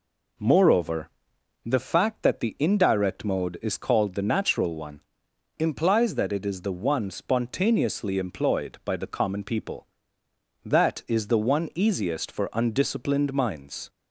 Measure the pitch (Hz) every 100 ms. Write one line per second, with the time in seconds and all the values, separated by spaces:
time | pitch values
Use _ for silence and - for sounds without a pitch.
0 | _ _ _ _ 107 170 185 92 82 80
1 | 78 _ _ _ _ _ 117 127 - 170
2 | 214 - 139 120 113 - 160 202 151 107
3 | 101 - 107 95 90 87 110 - - 117
4 | 104 95 101 160 196 - 90 80 76 73
5 | _ _ _ _ _ - 160 143 165 214
6 | 240 123 95 101 101 95 95 90 117 143
7 | 98 - - 127 123 - 202 220 117 -
8 | 101 95 92 - 139 92 71 - - 92
9 | 92 - 101 98 101 110 - 71 _ _
10 | _ _ _ _ _ _ 107 147 160 -
11 | - 113 104 113 110 147 165 160 214 151
12 | 92 80 - - 98 113 117 113 139 131
13 | 143 139 143 139 120 76 69 - - _
14 | _